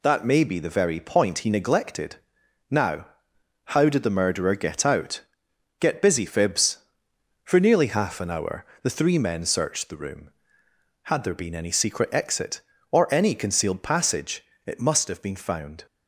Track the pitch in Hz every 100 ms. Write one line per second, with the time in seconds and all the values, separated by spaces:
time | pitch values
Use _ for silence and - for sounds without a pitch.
0 | 143 147 117 147 139 90 78 101 87 82
1 | - - 113 85 113 104 92 175 - -
2 | 76 - _ _ _ _ _ 147 110 78
3 | - _ _ _ _ _ - 147 147 139
4 | 117 95 92 90 92 98 82 - 147 110
5 | - - _ _ _ _ _ _ 165 -
6 | 202 139 90 113 101 - - - _ _
7 | _ _ _ _ - 180 202 220 127 110
8 | 101 - 87 82 - - - - 131 -
9 | 160 170 101 82 87 - 78 - - 78
10 | 73 71 73 _ _ _ _ _ _ _
11 | - 147 110 82 85 82 85 - 107 -
12 | - - - - - - _ _ _ 160
13 | - 147 208 - 104 - 101 95 - 165
14 | - 76 73 - _ _ - - 120 -
15 | - 90 101 95 - 85 73 78 - _